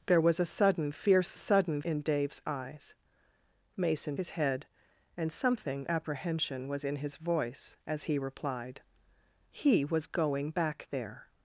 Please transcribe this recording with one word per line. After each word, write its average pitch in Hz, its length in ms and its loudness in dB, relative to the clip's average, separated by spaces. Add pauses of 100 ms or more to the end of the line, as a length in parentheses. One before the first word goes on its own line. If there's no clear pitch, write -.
There 170 140 8
was 165 180 4
a 175 60 4
sudden, 170 460 2
fierce 185 460 4
sudden 175 480 2
in 156 180 0
Dave's 143 440 0
eyes. 139 480 -6 (800)
Mason 160 420 0
his 180 180 -4
head, 139 340 -2 (500)
and 165 160 -2
something 151 580 -2
apprehension 151 800 -4
was 143 180 -4
in 143 120 -2
his 143 200 -6
voice 156 680 -4
as 151 200 -4
he 147 140 0
replied 135 640 -6 (680)
"He 196 340 4
was 156 220 0
going 147 440 0
back 156 400 -2
there." 120 380 -6 (160)